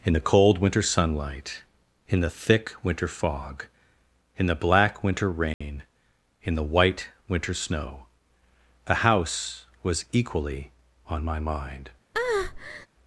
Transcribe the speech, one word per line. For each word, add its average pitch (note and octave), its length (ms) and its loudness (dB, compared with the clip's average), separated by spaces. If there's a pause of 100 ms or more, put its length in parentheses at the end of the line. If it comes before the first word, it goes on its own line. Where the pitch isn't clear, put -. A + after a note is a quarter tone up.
In F2 120 4
the D#2 80 2
cold G2+ 380 6
winter G2+ 220 2
sunlight, D2+ 800 -2 (440)
in F#2 140 2
the E2 80 0
thick - 440 2 (120)
winter F2 240 -2
fog, C#2 560 -4 (720)
in F#2 100 0
the E2+ 80 2
black F#2 480 2
winter G2 260 0
rain, D#2 540 -4 (600)
in F2+ 100 -2
the D#2 160 -2
white F2+ 380 4 (200)
winter F2+ 280 -2
snow, C#2+ 500 -6 (800)
the - 160 0
House - 640 0 (160)
was F2 320 -2
equally D2 580 -2 (360)
on D2+ 160 -4
my D#2 160 -4
mind. C#2+ 520 -6 (1160)